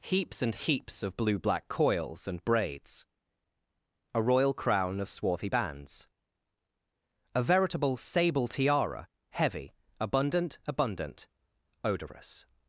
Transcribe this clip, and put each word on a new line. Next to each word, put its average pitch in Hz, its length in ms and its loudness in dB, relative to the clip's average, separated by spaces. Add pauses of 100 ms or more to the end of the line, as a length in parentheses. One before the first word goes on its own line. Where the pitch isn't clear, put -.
Heaps - 400 0
and 117 140 0
heaps - 480 -2
of 98 140 -4
blue 107 200 2
black 92 300 0
coils 90 600 0
and 90 160 -6
braids, 95 600 0 (1080)
a 113 60 2
royal 127 320 4
crown 98 460 0
of 101 80 -2
swarthy 98 420 0
bands, 78 600 -4 (1300)
a 123 60 4
veritable 147 560 2
sable 151 500 2
tiara, 131 600 0 (200)
heavy, 87 440 -2 (260)
abundant 143 680 0
abundant, 107 600 -4 (560)
odorous. - 640 -4 (220)